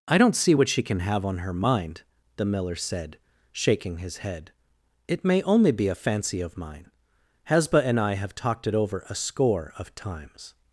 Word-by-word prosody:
"I - - +5
don't 240 -4 +7
see 170 - +5
what 140 -3 +5
she - - +1
can 95 -5 -3
have 100 +1 -2
on 95 -2 -3
her 90 +1 -7
mind," 90 -4 -1 0.3
the - - -2
miller 95 -3 -3
said, 80 -3 -6 0.3
shaking 85 -2 0
his 90 -1 -10
head. 90 -6 -9 0.6
"It 175 +3 -3
may 185 +1 +4
only 215 +2 +6
be 100 -2 0
a 95 - -2
fancy 105 -2 -2
of 85 0 -8
mine. 75 -4 -13 0.6
Hesba 155 -1 +4
and 120 -2 +2
I 105 -2 0
have 100 -1 -7
talked 115 -2 -4
it 110 - -1
over 105 -4 -1
a - - -9
score 100 - 0
of - - -13
times." 80 -7 -12
100 Hz, 195 wpm, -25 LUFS, 90-125 Hz, 0.6 s, don't